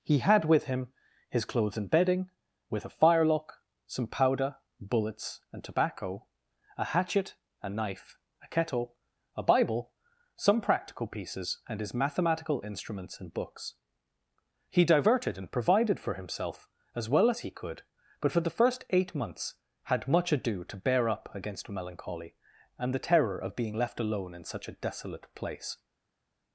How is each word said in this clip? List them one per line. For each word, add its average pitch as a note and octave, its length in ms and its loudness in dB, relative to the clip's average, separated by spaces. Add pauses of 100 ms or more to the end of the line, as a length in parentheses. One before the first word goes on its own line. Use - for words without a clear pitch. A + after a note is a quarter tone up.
He D3 160 4
had F#3+ 260 4
with D#3 200 6
him C3 240 -4 (400)
his A#2 160 0
Clothes G#2+ 320 0
and G#2 120 -4
Bedding, F3+ 400 4 (400)
with G#2+ 160 -2
a - 40 -8
Firelock, D#3+ 680 4 (260)
some A#2 220 -4
Powder, C3+ 500 0 (220)
Bullets, A2 640 -2 (120)
and F#2+ 100 -10
Tobacco, G#2+ 640 -4 (500)
a A2+ 80 -2
Hatchet, F#3+ 500 0 (260)
a G2+ 80 -6
Knife, G2+ 480 -6 (260)
a - 40 -20
Kettle, B2+ 480 -2 (400)
a G#2 80 -4
Bible, A#2+ 480 2 (440)
some A3 240 4
practical - 480 -2
Pieces, F#2+ 600 -8
and G#2 100 -4
his G#2 140 -6
Mathematical D#3 720 -2
Instruments G2 540 -8
and E2+ 140 -10
Books. - 420 -8 (920)
He F3 160 4
diverted D3+ 520 4
and F#2+ 140 -8
provided F#3+ 480 2
for G#2 160 -4
himself F#2 540 -8 (260)
as A2+ 120 -4
well E3 220 4
as A3+ 120 -4
he F#2+ 100 -8
could; - 320 -10 (380)
but D3 100 2
for E3+ 100 2
the D#3+ 80 -2
first A#3+ 400 0
eight F#3 240 0
months - 420 -6 (280)
had B2 240 -2
much E3+ 240 2
ado A2+ 320 0
to - 140 -10
bear B2+ 320 2
up - 260 -4
against G2+ 340 -8
Melancholy, F2+ 680 -8 (440)
and B2+ 160 -2
the C3+ 100 -4
Terror A#2+ 320 4
of F2+ 180 -6
being A2 200 -2
left A#2 260 -2
alone G#2 340 -2
in F2 120 -12
such - 240 -8
a - 100 -16
desolate - 560 -8
place. - 440 -8 (760)